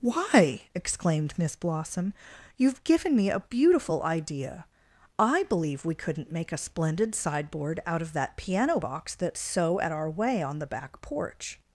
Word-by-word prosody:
"Why," 300 +11 +5
exclaimed 160 -4 0
Miss 165 -4 0
Blossom, 175 +4 -3 0.4
"you've 265 0 +3
given 330 -3 +5
me 200 -2 +4
a 200 - 0
beautiful 255 - +4
idea! 160 -1 -4 0.5
I 355 +3 +5
believe 155 - -1
we 165 0 -2
couldn't 155 -1 -6
make 165 0 -5
a - - -2
splendid 165 +9 -1
sideboard 150 -2 -3
out 165 -1 -1
of 165 -1 -7
that 135 -4 -2
piano 215 - +1
box - - -4
that's - - -3
so 180 +1 +1
at 165 - 0
our 155 0 -3
way 225 +7 0
on 145 0 -4
the 150 - -6
back - - -9
porch. - - -7
165 Hz, 165 wpm, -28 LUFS, 155-215 Hz, 0.5 s, Why